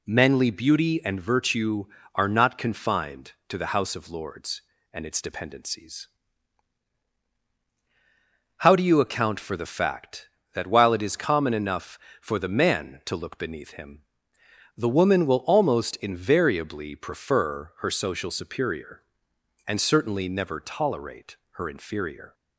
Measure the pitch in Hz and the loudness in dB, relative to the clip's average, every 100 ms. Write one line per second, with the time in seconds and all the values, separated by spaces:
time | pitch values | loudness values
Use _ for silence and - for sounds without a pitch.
0 | - 113 131 135 127 98 127 151 165 160 | 2 4 6 6 2 2 2 2 2 0
1 | 101 98 87 127 - 117 110 107 98 - | -4 -4 -2 -2 0 -2 -2 -2 -6 -18
2 | - - 101 110 123 - 117 107 - 98 | -6 0 2 4 4 2 -4 -2 -2 -2
3 | 76 69 65 _ _ 90 82 101 95 92 | -4 -12 -18 _ _ -8 -2 -2 -2 -6
4 | 80 82 78 69 - - _ _ _ 82 | -8 -10 -10 -10 -10 -10 _ _ _ -12
5 | 78 - 80 - 78 69 - - - - | -6 -6 -6 -10 -12 -10 -10 -10 -12 -16
6 | - _ _ _ _ _ _ _ _ _ | -16 _ _ _ _ _ _ _ _ _
7 | _ _ _ _ _ _ _ _ _ _ | _ _ _ _ _ _ _ _ _ _
8 | _ _ _ _ _ _ 160 185 180 156 | _ _ _ _ _ _ 6 6 6 6
9 | 131 - 110 98 - 92 82 - 80 67 | 4 0 0 0 -6 -6 -6 -2 -2 -2
10 | - - - _ _ - 90 113 120 113 | -14 -20 -20 _ _ -8 4 6 6 4
11 | 104 - - 147 139 110 101 92 - - | -2 -4 0 2 2 0 0 -4 -6 -20
12 | - - - 104 92 107 175 92 69 67 | -20 -20 -4 -2 0 2 2 0 -6 -16
13 | - 90 82 - 82 80 71 - 73 73 | -8 -6 -8 -8 -8 -8 -12 -16 -16 -18
14 | _ _ _ _ _ - - - 120 135 | _ _ _ _ _ -20 -20 -4 0 4
15 | 190 190 151 127 - 202 180 117 104 - | 6 4 4 2 4 4 6 2 0 -6
16 | 104 87 90 160 160 90 78 73 76 73 | -8 -6 2 4 4 0 -4 -10 -10 -10
17 | - 76 - 131 80 71 73 _ 98 - | -12 -12 0 0 0 -6 -12 _ -4 -2
18 | 101 87 90 - 90 - 123 78 - - | -4 -4 -6 -6 -6 -4 -4 -4 -10 -20
19 | _ _ _ _ _ _ - 104 - 156 | _ _ _ _ _ _ -6 -2 2 2
20 | 113 98 92 95 95 78 - - 147 85 | 2 -4 -2 -4 -4 -6 -8 -4 -2 -2
21 | 71 60 - - _ - 85 69 - 107 | -10 -14 -20 -20 _ -8 -8 -8 -8 -6
22 | 87 67 60 _ _ | -6 -8 -20 _ _